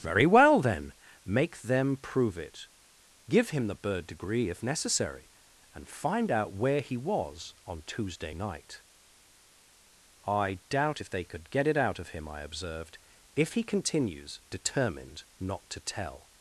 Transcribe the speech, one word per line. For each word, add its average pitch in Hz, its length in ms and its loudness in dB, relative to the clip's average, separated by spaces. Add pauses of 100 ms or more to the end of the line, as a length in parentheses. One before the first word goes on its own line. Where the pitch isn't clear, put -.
"Very 90 240 6
well, 247 360 10
then; 82 320 0 (300)
make 127 380 0
them 131 340 2
prove 123 400 0
it. - 320 -12 (640)
Give 220 220 2
him 131 160 -2
the 98 80 -2
bird 92 320 -4
degree, 98 420 -2
if - 140 -6
necessary, 104 680 -2 (460)
and 71 120 -12
find 202 440 -2
out 107 220 0
where 135 280 0
he 131 160 -6
was 120 560 -6 (140)
on 85 180 -10
Tuesday 85 480 -6
night." 82 500 -10 (1400)
"I 98 340 0 (100)
doubt 143 340 0
if - 80 -10
they 92 140 -4
could 82 260 -12
get 135 180 2
it 156 100 2
out 113 200 2
of 90 120 -10
him," 78 200 -8
I 76 120 -10
observed, 80 580 -10 (360)
"if 156 200 0
he 233 80 0
continues 110 760 -2 (120)
determined 78 720 -4 (160)
not 95 320 -6
to - 80 -10
tell." 80 500 -8 (120)